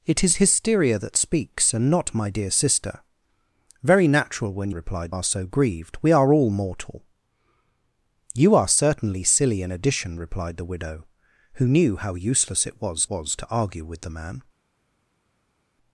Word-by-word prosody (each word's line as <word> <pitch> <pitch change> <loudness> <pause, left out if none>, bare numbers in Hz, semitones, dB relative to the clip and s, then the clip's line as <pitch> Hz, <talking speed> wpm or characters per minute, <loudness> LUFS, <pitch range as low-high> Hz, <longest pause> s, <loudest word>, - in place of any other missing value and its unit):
"It 160 +2 0
is 180 -3 +4
hysteria 195 - +3
that - - -12
speaks, - - +1
and 115 +4 0
not 175 +3 0
my 110 -2 -4
dear 100 -1 -6
sister. - - +1 0.8
Very 180 0 +5
natural 140 -7 -1
when 100 +1 -7
replied 85 0 -10
are 95 +1 -9
so 95 0 -1
grieved. 90 -6 -3
We 160 - +3
are 145 -3 +5
all 140 -8 +3
mortal." 100 -2 -8 1.3
"You 180 - +5
are - - +3
certainly 120 - +1
silly 115 - +3
in 90 0 -8
addition," 90 -3 -4
replied 85 0 -10
the 90 - -10
widow, 80 -3 -11 0.5
who 130 -3 -1
knew 135 - +2
how 100 -2 -8
useless 95 0 +1
it 120 - -14
was 90 -8 -2
was 75 0 -5
to - - -13
argue 100 -8 -5
with 85 +1 -15
the 95 - -12
man. 80 -5 -13
100 Hz, 160 wpm, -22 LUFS, 90-140 Hz, 1.3 s, Very